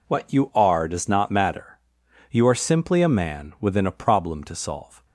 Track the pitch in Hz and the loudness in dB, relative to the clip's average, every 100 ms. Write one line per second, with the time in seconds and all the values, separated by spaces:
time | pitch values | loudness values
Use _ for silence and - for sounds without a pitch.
0 | _ 143 - 139 135 110 101 82 80 87 | _ -6 0 0 0 2 4 2 -2 -4
1 | - 101 101 101 95 78 - - _ _ | -2 0 0 0 0 -4 -16 -20 _ _
2 | _ _ _ 117 120 123 - 165 165 175 | _ _ _ 2 4 2 0 0 2 0
3 | 170 113 82 73 73 - 104 98 95 - | 2 0 -2 -8 -16 -4 -2 0 -2 -2
4 | - 104 85 78 73 85 - 73 - - | 0 0 0 -10 -10 -12 -10 -10 -14 -20
5 | _ | _